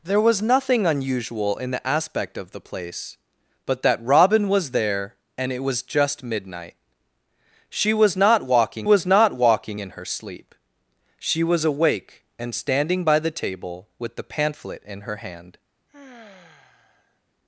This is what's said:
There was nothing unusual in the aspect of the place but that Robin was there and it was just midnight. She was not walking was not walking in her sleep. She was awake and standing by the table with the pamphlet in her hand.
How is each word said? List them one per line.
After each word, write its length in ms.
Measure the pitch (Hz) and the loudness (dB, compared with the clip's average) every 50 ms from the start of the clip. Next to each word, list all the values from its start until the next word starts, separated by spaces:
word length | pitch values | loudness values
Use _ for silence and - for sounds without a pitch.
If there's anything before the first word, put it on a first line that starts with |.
| _ | _
There 180 | 165 196 208 | 0 0 4
was 200 | 214 233 220 190 | 4 4 2 2
nothing 460 | 214 226 254 269 - - 254 233 202 | 2 2 2 2 2 0 0 2 2
unusual 680 | 170 151 139 135 135 127 123 113 - 120 107 104 101 101 | 0 0 0 0 -2 -2 -2 -2 -4 -4 -2 -2 -2 -2
in 140 | - 127 123 | -2 -4 -6
the 140 | 131 - - | -6 -4 -2
aspect 500 | 127 143 156 156 - _ 117 101 - _ | -2 -2 -2 -2 -4 _ -6 -6 -4 _
of 140 | 107 95 90 | -10 -10 -10
the 100 | - 101 | -12 -16
place 560 | _ - - 95 87 87 85 - - - - _ _ _ _ _ _ _ _ _ _ | _ -10 -10 -8 -8 -8 -10 -12 -14 -14 -18 _ _ _ _ _ _ _ _ _ _
but 180 | - 131 120 - | -4 -4 2 2
that 200 | 131 117 - 117 | 2 2 2 0
Robin 440 | 117 139 151 180 185 208 220 208 196 | 2 6 6 6 6 4 0 2 2
was 220 | 196 196 170 135 | 0 -2 -2 -2
there 440 | 120 123 110 104 101 98 98 101 _ _ _ _ _ | -2 -2 0 0 -2 -4 -4 -8 _ _ _ _ _
and 140 | - 131 127 | -6 -6 -4
it 120 | 131 123 135 | -4 -4 -4
was 180 | 135 127 120 | -4 -4 -4
just 420 | - _ - 147 143 139 - - - | -8 _ 0 0 0 0 -2 -8 -6
midnight. 520 | 120 113 107 95 95 90 87 85 87 _ _ _ _ _ _ _ _ _ _ _ _ _ _ _ _ _ _ _ _ | -6 -6 -6 -6 -8 -12 -12 -14 -14 _ _ _ _ _ _ _ _ _ _ _ _ _ _ _ _ _ _ _ _
She 240 | - - - 208 220 | -6 -2 0 0 4
was 240 | 214 214 202 - | 4 4 4 4
not 260 | 185 196 208 233 214 135 | 4 4 4 4 2 2
walking 440 | 127 127 120 113 - - 113 | 2 2 2 2 2 -4 -6
was 240 | 104 151 208 190 - | 4 4 4 4 6
not 260 | 180 190 202 226 202 139 | 4 4 4 4 4 2
walking 460 | 123 123 117 113 107 - - 104 104 | 2 4 4 4 2 0 -8 -8 -8
in 100 | 101 92 | -8 -10
her 160 | - - 90 | -10 -12 -10
sleep. 480 | - - - - 104 92 - _ _ _ _ _ _ _ _ _ _ _ _ _ _ _ _ | -10 -10 -10 -8 -10 -12 -12 _ _ _ _ _ _ _ _ _ _ _ _ _ _ _ _
She 240 | - - - 165 | -8 -4 -2 0
was 220 | 165 165 175 160 147 | 2 2 2 2 2
awake 600 | 160 143 143 165 156 120 95 _ - - _ _ _ _ - | 0 2 4 2 2 2 0 _ -12 -20 _ _ _ _ -8
and 160 | 120 120 117 | -8 -8 -8
standing 500 | - - - 131 139 151 160 180 185 175 | -6 -2 -2 0 0 0 0 -2 0 2
by 160 | 160 151 156 | 2 2 2
the 100 | 156 165 | 2 -2
table 580 | 156 - - 101 95 90 98 90 87 90 98 _ _ _ | -4 -4 -6 -6 -6 -6 -8 -10 -10 -12 -14 _ _ _
with 180 | 117 117 _ | -10 -8 _
the 80 | - 104 | -10 -12
pamphlet 580 | _ - - 147 151 147 - - 98 87 - _ | _ -4 -2 -2 -2 -4 -6 -10 -10 -10 -10 _
in 160 | 98 101 101 | -12 -12 -12
her 140 | 104 110 104 101 | -8 -10 -10 -8
hand. 400 | 117 98 87 85 87 90 - _ _ _ _ _ _ _ _ 285 277 262 247 233 226 208 190 185 175 165 160 147 _ _ _ _ _ _ _ _ _ _ _ _ _ _ _ _ _ | -10 -12 -12 -12 -16 -18 -20 _ _ _ _ _ _ _ _ -20 -20 -20 -20 -20 -20 -20 -20 -20 -20 -20 -20 -20 _ _ _ _ _ _ _ _ _ _ _ _ _ _ _ _ _